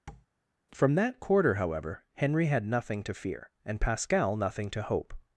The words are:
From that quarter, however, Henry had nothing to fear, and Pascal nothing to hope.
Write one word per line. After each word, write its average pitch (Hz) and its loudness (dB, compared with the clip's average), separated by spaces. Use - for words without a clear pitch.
From 143 2
that 233 0
quarter, 175 4
however, 80 -4
Henry 151 2
had 139 2
nothing 110 -2
to 101 -6
fear, 64 -6
and 107 -6
Pascal 113 2
nothing 101 -2
to 107 -4
hope. - -2